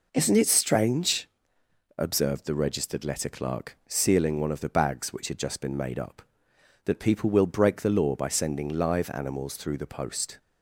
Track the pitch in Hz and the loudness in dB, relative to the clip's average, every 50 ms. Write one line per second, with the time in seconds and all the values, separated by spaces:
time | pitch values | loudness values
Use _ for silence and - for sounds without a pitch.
0 | _ _ - - - - 101 214 - - - - - - - 107 110 113 123 151 | _ _ -2 0 2 4 4 4 4 4 2 2 4 4 4 4 4 4 2 2
1 | 180 - - - - _ _ _ _ _ _ _ _ _ _ _ _ _ _ - | 0 0 -2 -2 -4 _ _ _ _ _ _ _ _ _ _ _ _ _ _ -6
2 | - 85 - - 76 69 71 - _ - 76 73 76 71 - 69 - - - 69 | -4 -2 0 0 0 0 0 -2 _ -4 0 0 0 0 0 -4 -6 -6 -6 -6
3 | 76 73 71 - - - - - - 64 64 58 - - - _ _ _ - - | -4 -6 -6 -4 -6 -8 -6 -6 -4 -4 -4 -6 -8 -14 -20 _ _ _ -4 0
4 | - - 95 90 82 78 76 76 76 76 76 - - 73 _ 82 78 71 67 60 | 4 4 4 6 4 2 0 0 -2 -2 -4 -4 -6 0 _ 2 2 2 0 -6
5 | - - - - - - 71 - 69 69 - - - 67 69 69 65 64 62 - | -10 -10 -8 -8 -8 -8 -6 -6 -6 -6 -6 -6 -6 -4 -4 -4 -4 -4 -6 -6
6 | 60 - - - _ _ _ _ _ _ _ _ _ _ _ _ _ - 87 - | -8 -8 -12 -20 _ _ _ _ _ _ _ _ _ _ _ _ _ -4 -4 0
7 | - 110 107 - - 110 104 101 95 90 - 104 104 104 98 - - 104 104 98 | 2 0 2 2 0 4 4 4 4 4 4 4 4 4 4 2 0 2 2 4
8 | 80 71 67 - 69 67 - - 82 78 73 71 73 71 76 80 85 82 87 87 | 2 2 0 -2 -4 -2 -2 -2 -2 -2 -2 -4 -4 -4 -2 0 0 0 0 0
9 | 87 - - - 69 67 69 67 69 69 - - - 76 73 71 73 - - - | -2 -4 -6 -6 -6 -4 -4 -6 -6 -8 -10 -8 -6 -6 -4 -4 -6 -10 -8 -8
10 | 67 60 - - - - - - _ _ _ _ | -8 -8 -6 -8 -8 -8 -10 -20 _ _ _ _